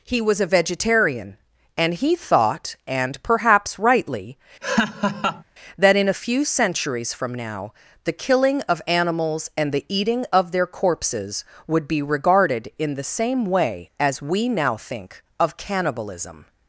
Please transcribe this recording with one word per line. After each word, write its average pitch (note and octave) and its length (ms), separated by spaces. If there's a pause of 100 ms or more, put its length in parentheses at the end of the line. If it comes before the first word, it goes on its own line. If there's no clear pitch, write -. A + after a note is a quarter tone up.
He B3 180
was G#3+ 200
a F#3+ 60
vegetarian, E3+ 880 (400)
and E3 160
he C#4+ 220
thought, C3 600 (120)
and C3 360
perhaps A3 540
rightly, D3 600 (1400)
that G3 180
in G3 140
a - 140
few B3+ 220
centuries D3 680
from B2 200
now A2 400 (300)
the E3+ 80
killing C4 520
of E3+ 240
animals E3 680
and D3 160
the C#3+ 160
eating G#3+ 440
of F3+ 200
their F3+ 160
corpses A#2 760 (220)
would D#3 200
be D3+ 140
regarded D3 760
in D3 180
the C3+ 80
same A#3+ 420
way C#3 540
as C#3 220
we G3 280
now C#3+ 280
think - 460 (160)
of D#3+ 180
cannibalism. G#2+ 880 (240)